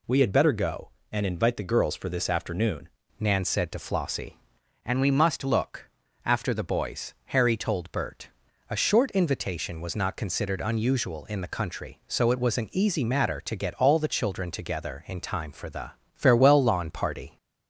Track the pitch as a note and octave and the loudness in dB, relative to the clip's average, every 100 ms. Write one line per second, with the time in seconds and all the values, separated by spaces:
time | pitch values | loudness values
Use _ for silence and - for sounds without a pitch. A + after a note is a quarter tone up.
0 | - C3+ A#2 C3 D#3 G#2+ F2 - - _ | 0 2 4 6 4 2 -2 -2 -12 _
1 | _ G#2+ G2+ F2 A#2 A#2 F#2 A#2 D#2+ - | _ -2 -2 2 2 2 0 2 2 -2
2 | F2+ F2 - E2+ - F2 A2 D#2 B1+ _ | -6 -4 -2 -2 -2 -2 0 -2 -10 _
3 | _ _ G#2+ G2 F#2+ - F2 E2+ - F2 | _ _ 0 0 0 -2 -2 -4 -4 -4
4 | D2 - A#1+ - _ _ _ _ - B2 | -2 -6 -8 -14 _ _ _ _ -4 0
5 | C#3 C3+ D#3+ - C3+ A2+ - - - _ | 2 4 2 2 0 0 0 -12 -20 _
6 | _ _ A#2 A#2+ - G#2+ F2+ F2+ B1+ A#1+ | _ _ -2 0 0 -2 -2 -2 -2 -6
7 | - _ _ C3+ A#2+ A2+ - G2 E2+ F#2 | -12 _ _ 2 2 2 0 -2 -2 -6
8 | C2+ - - _ _ _ _ A2 - G#3+ | -6 -10 -20 _ _ _ _ -2 4 4
9 | C4+ G3 E3 C#3 - E2+ - E2 E2+ G#2 | 4 2 2 0 -2 -4 -6 -6 -4 -2
10 | F#2+ - G2+ - G2 F#2 F2+ A2+ A#2 C3 | -2 -2 -4 -2 -2 -2 -2 0 2 0
11 | - D#2+ D#2 G2+ F2+ - G2 - C#2+ - | -2 -6 -6 -6 -4 -4 -4 -6 -12 -14
12 | _ - A#2+ B2 B2 B2 A2 F3+ G#3 E3 | _ 0 2 4 0 0 -2 0 0 0
13 | A2+ C3+ G#2+ D2 - G2+ F#2+ - C3 D#3 | 0 0 0 -2 -6 -4 -4 2 4 4
14 | D3+ - A2 F#2 F2 - F2 D#2+ D#2 C2+ | 0 -2 -2 -2 -6 -6 -6 -4 -4 -10
15 | - F#2 - F2 D#2 - E2 C#2+ A#1+ - | -8 -8 -4 -6 -6 -10 -10 -8 -10 -14
16 | _ _ C3+ A#2+ C3 D3 B2 F2+ E2 - | _ _ 4 6 8 6 4 2 -2 -4
17 | D#2+ D2+ C2 _ _ _ | -4 -4 -12 _ _ _